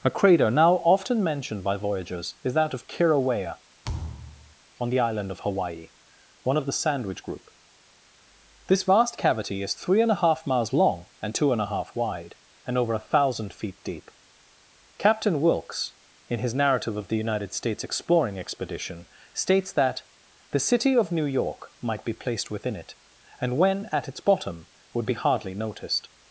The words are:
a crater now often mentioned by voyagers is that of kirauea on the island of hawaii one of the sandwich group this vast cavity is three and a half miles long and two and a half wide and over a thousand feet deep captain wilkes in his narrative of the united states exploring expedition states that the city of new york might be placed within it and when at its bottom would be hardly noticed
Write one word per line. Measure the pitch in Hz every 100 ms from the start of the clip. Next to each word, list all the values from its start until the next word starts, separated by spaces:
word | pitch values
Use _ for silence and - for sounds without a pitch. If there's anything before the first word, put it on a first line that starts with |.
a | 131
crater | - 196 170 117
now | 127 165 180
often | 170 185 - 233
mentioned | 180 147 - 104
by | 95 101
voyagers | 101 98 90 - - -
is | 131
that | 139 156
of | 127 -
kirauea | - 170 147 131 113 90 78 _ _ - - - - - - - _ _ _
on | 120
the | 127
island | 117 110 98
of | 92
hawaii | 104 95 90 82 82 _ _ _ _ _
one | 127 143
of | 135
the |
sandwich | - 160 139 104 92
group | - 78 - _ _ _ _ _ _ _ _ _ _ _ -
this | 190
vast | - 202 240 -
cavity | 160 113 104 98
is | 98
three | - - 202
and | 226
a | 196
half | 165 156 -
miles | 127 113
long | 143 180 87 87 _
and | 104
two | - 147
and | 117
a | 98
half | 98 87
wide | 117 113 90 87 - _ _
and | -
over | 127 117
a | 110 -
thousand | 151 139 120 104
feet | - 104 -
deep | - 82 - _ _ _ _ _ _ _ _ -
captain | 208 220 208 156
wilkes | 160 92 - - - _ _ _ _
in | 117
his | 120
narrative | 123 143 127 - 107
of | 104
the | 110
united | 110 107 101
states | - 120 104
exploring | - - - 175 117 95
expedition | - - 90 85 - 85 - - -
states | - - 190 190
that | - 131 - - _ _ _ _
the | 143
city | - 240 269 262
of | 190
new | 165
york | 147 131 87 - - _
might | 120 107
be | -
placed | 110 - 113 -
within | 104 131
it | 98 - - _ _ _ -
and | 127 127
when | 190 196 -
at | 143 -
its | -
bottom | - 196 - 85 80 _ _
would | 120
be | 113
hardly | 117 147 123 95
noticed | 95 110 - - - - _ _